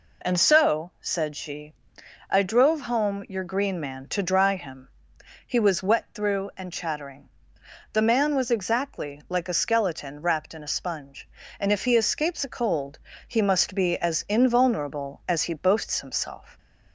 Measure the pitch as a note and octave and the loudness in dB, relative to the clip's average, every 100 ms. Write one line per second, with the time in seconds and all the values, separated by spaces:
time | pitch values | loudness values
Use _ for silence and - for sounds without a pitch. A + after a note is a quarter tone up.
0 | _ _ - F3+ - D4+ B3+ D3+ F3 _ | _ _ -2 0 6 6 6 2 -4 _
1 | - - D3+ D3+ - D3 D3+ _ _ - | -6 -2 -2 -4 -10 -10 -12 _ _ -20
2 | - - - G3 F#3+ A3+ C#4 C4 F#3+ A#3 | -20 -20 0 0 4 4 4 2 -2 0
3 | G#3 G3+ - F#3+ F3+ F#3+ G3+ F3+ C#3+ C3 | 0 -2 -6 -6 -2 -2 0 -2 -4 -8
4 | C3+ - F3+ F#3+ G3 F#3+ C#3+ C3 C3 _ | -6 -4 0 2 2 0 -8 -14 -18 _
5 | _ - - - _ B3 G#3 F#3 F#3+ G#3+ | _ -20 -20 -20 _ 4 4 2 2 0
6 | - - G#3 G3+ G3 - F#3 - E3+ D3+ | 0 -4 -2 -2 -4 -8 -10 -6 -4 -4
7 | C#3 C3+ - _ _ _ - - - G#3+ | -8 -14 -20 _ _ _ -20 -20 -4 0
8 | A3 B3 D4+ C#4+ B3 A3+ F#3 A#3 C#4+ - | 2 2 2 0 0 -2 0 -2 -2 -8
9 | D3 C#3+ - F3+ F3 E3+ - A3+ G3 D#3+ | -8 -10 -4 -4 -2 -4 0 2 0 -4
10 | C#3 D3 E3+ D#3 - D#3+ D3 - F3+ D#3+ | -10 -4 0 0 -4 -12 -8 -6 -4 -6
11 | C#3 C#3 - - - - G3+ G#3 B3+ A#3 | -10 -20 -20 -20 -20 -4 0 0 4 2
12 | A3 - D#4+ - C#4 - A#3 D#3+ C#3 - | 2 -2 -2 -2 -10 -2 0 0 -4 -12
13 | - - - A3+ G3+ F#3 - F#3+ F3+ E3+ | -20 -20 -4 0 2 2 0 0 0 0
14 | E3+ D#3+ - G#3+ B3+ A#3+ B3+ F#3 D3 D3 | -2 -2 0 2 4 4 4 2 -2 -4
15 | C#3 C#3 - E3 - D#3+ F#3 G#3+ - - | -8 -8 -4 -2 -2 0 2 2 0 -8
16 | C3+ - - C2 - - _ _ _ | -6 -6 -6 -10 -16 -20 _ _ _